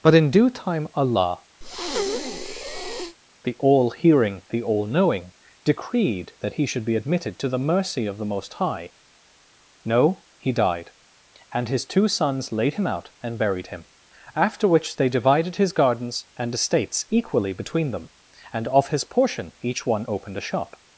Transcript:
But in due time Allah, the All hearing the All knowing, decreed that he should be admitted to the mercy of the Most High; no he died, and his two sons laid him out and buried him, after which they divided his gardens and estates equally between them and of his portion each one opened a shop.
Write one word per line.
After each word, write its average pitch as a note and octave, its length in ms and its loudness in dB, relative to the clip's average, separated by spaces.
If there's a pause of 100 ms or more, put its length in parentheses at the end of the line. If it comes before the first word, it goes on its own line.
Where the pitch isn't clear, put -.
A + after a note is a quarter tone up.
But D#3+ 140 6
in D#3 160 6
due A3+ 180 6
time E3 460 -4
Allah, G2+ 460 0 (2000)
the A#2+ 140 -4
All C3+ 300 4
hearing A2+ 640 4
the A#2 100 -2
All G#2 240 0
knowing, A2 480 0 (320)
decreed C#3+ 760 0
that G#2 140 -4
he D3 140 -2
should A2+ 180 -6
be A2+ 100 0
admitted A#2 440 -4
to C3+ 100 -2
the B2+ 100 -2
mercy D#3 460 -2
of G2+ 140 -6
the G#2+ 80 -4
Most G2+ 280 -6
High; G#2 360 -4 (920)
no B2+ 400 2 (140)
he B2+ 160 -2
died, F2+ 380 0 (600)
and B2 180 -4
his B2+ 180 -2
two G#3 200 2
sons C3+ 440 -2
laid A2+ 240 0
him G3+ 100 -2
out F#2+ 240 -4 (140)
and A#2 160 -6
buried G2 280 -2
him, F2 200 -14 (480)
after F3 320 0
which D#3+ 300 2
they C3 120 2
divided C#3 460 2
his F#3+ 180 0
gardens A#2+ 540 0 (100)
and A#2+ 160 -4
estates - 560 -2
equally A#2+ 440 0
between D3+ 360 -4
them E2+ 220 -8 (420)
and A2+ 140 -4
of C3+ 220 2
his D3 140 -2
portion A#2+ 560 -2
each - 280 -4
one A2+ 200 0
opened G2+ 320 -6
a - 80 -8
shop. - 340 -6 (160)